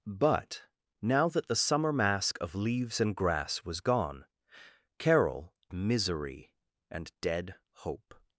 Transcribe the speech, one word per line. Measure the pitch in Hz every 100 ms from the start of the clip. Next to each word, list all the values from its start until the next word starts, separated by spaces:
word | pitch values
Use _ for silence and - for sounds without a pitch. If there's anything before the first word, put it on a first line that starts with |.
But | - 98 147 107 - - - _ _ _
now | 107 135 165
that | 165 -
the |
summer | 117 - 147 156
mask | 143 101 98 - -
of | 90
leaves | 95 107 123 120 -
and | 107
grass | 98 92 78 73 -
was | 90 82
gone, | - 123 78 67 - _ _ - - _ _ _
Carol | 160 160 85 65 82 _ _
misery | 90 101 120 92 80 71 64 - _ _ _ _
and | 85 80 _
dead | 87 85 90 - _
hope. | - - 73 _ - _